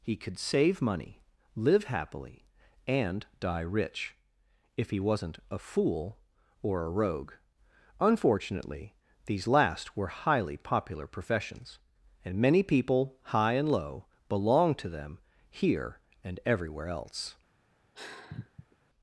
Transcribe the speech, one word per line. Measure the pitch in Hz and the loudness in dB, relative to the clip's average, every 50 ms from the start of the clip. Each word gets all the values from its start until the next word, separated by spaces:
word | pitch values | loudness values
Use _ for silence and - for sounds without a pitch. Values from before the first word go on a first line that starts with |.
He | _ - 110 | _ -4 -4
could | - - - 92 - | -4 -4 -10 -8 -8
save | - - - 139 147 170 196 - | -4 0 2 4 4 4 2 2
money, | 135 110 98 80 - - - _ _ _ _ _ _ _ _ | 0 -2 0 -2 -6 -10 -16 _ _ _ _ _ _ _ _
live | 107 110 139 185 208 208 | 0 2 4 4 4 2
happily, | - - 85 76 - - 69 65 62 - - _ _ _ _ - - _ _ _ | 0 -4 -4 -4 -4 -8 -12 -12 -12 -16 -20 _ _ _ _ -20 -20 _ _ _
and | - 131 139 117 87 90 104 - _ _ _ | -2 0 0 0 0 -2 -4 -8 _ _ _
die | - 92 85 85 | -4 -2 -2 -2
rich, | 82 85 95 110 92 - - - - - - _ _ _ _ _ _ _ _ _ _ _ _ | -2 0 0 0 0 0 -4 -8 -10 -10 -12 _ _ _ _ _ _ _ _ _ _ _ _
if | - 113 - | -4 -2 -2
he | 110 98 | -2 0
wasn't | 95 107 107 107 - 82 78 - - - | 2 2 0 0 -2 -8 -10 -12 -10 -10
a | 95 92 | -10 -8
fool | - - - 202 208 143 85 80 76 98 110 _ _ _ _ _ _ _ _ _ - | -8 -2 0 2 2 2 0 0 -4 -6 -10 _ _ _ _ _ _ _ _ _ -4
or | 107 95 87 82 | -2 -2 0 -2
a | 80 | -2
rogue. | 87 101 110 98 80 71 69 - - _ _ _ _ _ _ _ _ _ _ _ _ - | 0 0 2 2 0 -4 -6 -10 -16 _ _ _ _ _ _ _ _ _ _ _ _ 2
Unfortunately, | 180 214 233 - - 147 107 95 - - 104 78 - - 73 71 78 104 _ _ _ _ _ _ _ | 4 4 4 6 6 4 4 4 0 -4 -4 -4 -4 -6 -10 -10 -10 -14 _ _ _ _ _ _ _
these | - 107 95 92 | -4 -4 -2 2
last | 110 131 147 135 92 78 - - - _ | 4 4 4 4 4 0 -6 -12 -10 _
were | 104 98 90 - - | -6 -6 -6 -6 -4
highly | - 160 151 123 95 73 71 | 0 2 2 2 2 -2 -6
popular | - _ - 127 107 - - 85 76 71 | -10 _ 0 0 0 0 -2 -10 -10 -10
professions; | - - - - - 117 107 - - - - - - - - _ _ _ _ _ - _ _ - | -10 -12 -12 -4 -2 -2 -2 -2 -4 -12 -14 -16 -18 -20 -20 _ _ _ _ _ -20 _ _ -10
and | 90 90 101 | -6 0 2
many | 120 135 156 190 196 | 4 6 6 4 4
people, | - 156 131 120 - 131 127 135 135 - _ _ | 4 4 2 4 4 2 2 2 0 -4 _ _
high | - - 110 107 110 120 | 0 2 2 4 4 2
and | 135 147 156 | 2 2 2
low, | 139 95 76 73 67 64 - _ _ _ _ | 2 0 0 -4 -10 -12 -14 _ _ _ _
belonged | _ 104 101 98 107 123 156 175 170 135 - | _ -2 0 4 4 6 6 6 4 2 -2
to | - 92 | -4 -8
them | 82 76 71 73 76 - _ _ _ _ _ _ | -8 -8 -10 -10 -14 -16 _ _ _ _ _ _
here | - - 202 180 107 76 60 60 - _ _ _ _ _ - | -6 0 2 2 2 2 -2 -8 -10 _ _ _ _ _ -10
and | 95 90 - - | -10 -10 -4 0
everywhere | 120 120 92 85 80 78 73 78 | 0 0 0 0 -8 -8 -8 -6
else.' | 87 87 73 - - - - - - - _ _ _ _ _ _ _ _ _ _ _ _ - - - - - - - - - - _ _ - - _ _ _ _ _ _ _ | -6 -6 -6 -8 -10 -12 -12 -12 -12 -16 _ _ _ _ _ _ _ _ _ _ _ _ -16 -16 -14 -14 -16 -16 -14 -14 -14 -14 _ _ -20 -20 _ _ _ _ _ _ _